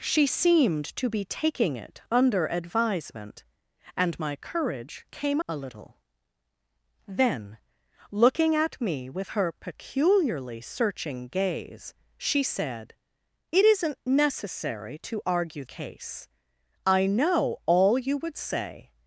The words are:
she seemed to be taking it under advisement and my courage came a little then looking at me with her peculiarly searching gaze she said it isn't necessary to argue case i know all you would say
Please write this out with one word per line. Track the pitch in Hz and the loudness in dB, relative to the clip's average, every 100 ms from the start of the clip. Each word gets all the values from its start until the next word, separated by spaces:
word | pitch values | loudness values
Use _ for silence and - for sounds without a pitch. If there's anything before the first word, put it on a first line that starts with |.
she | - 311 | 0 2
seemed | 285 - 349 339 240 151 147 | 2 2 4 6 4 2 -4
to | - 247 | -4 -2
be | 208 | -2
taking | 196 - 320 - 190 | -4 -2 -2 0 -2
it | 123 - - _ | 0 -8 -16 _
under | 240 262 202 160 | 4 4 2 0
advisement | 175 170 226 233 190 - 113 104 - _ _ _ _ - | -2 -2 0 0 -2 -4 -12 -12 -14 _ _ _ _ -10
and | - 175 160 | 0 0 0
my | 151 | -4
courage | 143 - 339 269 131 120 - - | -4 -6 -2 -2 -4 -8 -14 -16
came | - 294 285 - | -4 -2 0 -2
a | 151 | -6
little | 135 107 82 _ _ _ _ _ _ _ _ _ _ _ - | -6 -12 -18 _ _ _ _ _ _ _ _ _ _ _ -8
then | 190 262 131 101 107 _ _ _ _ - | 0 0 0 -8 -16 _ _ _ _ -10
looking | 202 240 - 320 311 | 4 4 4 2 2
at | 320 - | 0 -2
me | 220 139 127 | -4 -2 -4
with | 156 196 | -8 -4
her | 220 175 | -2 -2
peculiarly | - - - - 269 320 403 294 156 127 117 | -4 -12 -12 -6 2 4 4 2 -2 -4 -10
searching | - - 220 - 156 127 123 | -10 -2 -2 -2 -6 -6 -4
gaze | 180 190 135 92 - - _ _ _ | -2 -2 -2 -8 -14 -16 _ _ _
she | - 285 | -2 0
said | 262 - 147 113 110 - _ _ _ _ _ | 0 -2 -4 -4 -10 -20 _ _ _ _ _
it | 359 | 4
isn't | 427 415 311 - - | 6 4 0 -4 0
necessary | 269 294 - 190 - 147 107 104 147 | 2 2 -2 -8 -6 -6 -6 -8 -10
to | - 220 - | -6 -4 0
argue | 175 170 147 | 0 -2 -6
case | 131 - 131 - - - - _ _ _ _ _ - | -10 -8 -10 -10 -12 -12 -16 _ _ _ _ _ 2
i | 190 190 | 4 4
know | 202 320 330 135 - | 2 2 2 2 -2
all | - 175 190 254 | 2 6 6 4
you | 247 285 | 0 -2
would | 330 - | -4 -8
say | - 147 98 87 - _ | -4 -4 -4 -10 -20 _